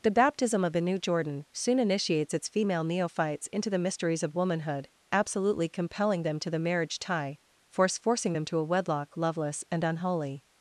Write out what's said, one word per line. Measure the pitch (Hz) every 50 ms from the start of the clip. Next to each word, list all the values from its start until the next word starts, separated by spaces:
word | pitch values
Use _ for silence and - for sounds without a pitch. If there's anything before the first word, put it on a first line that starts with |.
| -
The | 220
baptism | 196 226 247 294 - - 254 226 226 196 185
of | 170 156
the | 175
New | 170 180 190
Jordan | 190 - 180 175 165 160 151 143 143 147 _
soon | _ - - 240 247
initiates | 262 240 202 190 202 - - 170 156 151 - -
its | 156 - -
female | - 208 220 196 180 165 165
neophytes | 165 170 185 180 170 - - 165 151 151 - -
into | - - 202 208 226
the | 190
mysteries | 180 175 185 - - - 170 165 160 170
of | 156 151
womanhood | 175 180 185 170 160 147 160 143 139 135 - _ _ _ _
absolutely | - 196 208 - - 208 190 202 208 - 170 160
compelling | - - 175 170 - - 202 214 202 175 160
them | 156 151 151
to | - 175
the | 160
marriage | 160 165 170 175 175 165 151 -
tie | - - - 185 160 143 139 143 - _ _ _ _ _ _
force | - - 185 185 -
forcing | - - 220 240 233 - 196
them | 165 156 156
to | - 175 160
a | 156
wedlock | 156 175 190 180 175 156 147 143 - -
loveless | 165 165 165 160 160 151 147 147 - - _
and | 175 165 170
unholy. | 165 165 165 180 185 180 165 147 139 139 143 _ _ _ _